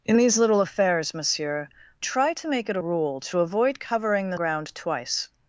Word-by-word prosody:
"In 225 0 +4
these 235 -1 +6
little 220 -3 +5
affairs, 180 -6 +1
monsieur, 150 -2 -1 0.3
try 270 +5 +1
to 325 -1 -8
make 245 -7 -2
it 200 - -2
rule 160 -5 -2
to 180 +6 -4
avoid 215 +10 +1
covering 210 -4 -1
the 180 - -4
ground 160 -3 -3
twice." - - -3
195 Hz, 175 wpm, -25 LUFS, 160-230 Hz, 0.3 s, these